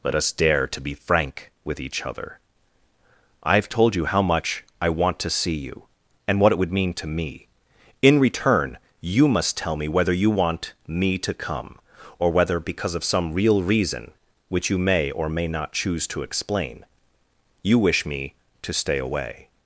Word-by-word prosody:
Let - - -1
us - - +2
dare - - +3
to - - -7
be 70 - -6
frank 75 -1 -1
with - - -6
each 65 - -5
other. - - -9 1.0
I've 105 +1 +3
told 115 -2 +3
you 85 -3 -1
how 100 +4 +2
much 85 -4 0 0.2
I 85 - +2
want 90 +1 0
to - - -3
see 80 - 0
you 70 -4 -10 0.4
and 100 0 +2
what 105 +1 +8
it - - +2
would 95 0 -1
mean 95 -2 0
to 80 - -7
me. 80 -2 -7 0.5
In 140 +2 +9
return 70 - +2 0.2
you 105 - +4
must 135 - +1
tell 80 - -3
me 75 0 -5
whether 90 +3 +2
you 100 +5 +3
want 90 -6 -1
me 95 +4 0
to - - -3
come, - - -8 0.4
or 85 -1 +2
whether, 90 0 +2
because 80 - -5
of - - -5
some 85 -4 0
real 100 +1 +3
reason 100 -2 0 0.4
(which 90 -1 -1
you 100 - +1
may 90 -5 +2
or 80 - -4
may 85 +2 -2
not 80 -2 -5
choose 85 -4 -1
to - - -6
explain) - - -4 0.8
you 110 +6 +5
wish 110 - +3
me 70 -2 -6 0.3
to - - -6
stay - - 0
away. 65 -1 -6
90 Hz, 185 wpm, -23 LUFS, 80-95 Hz, 1.0 s, In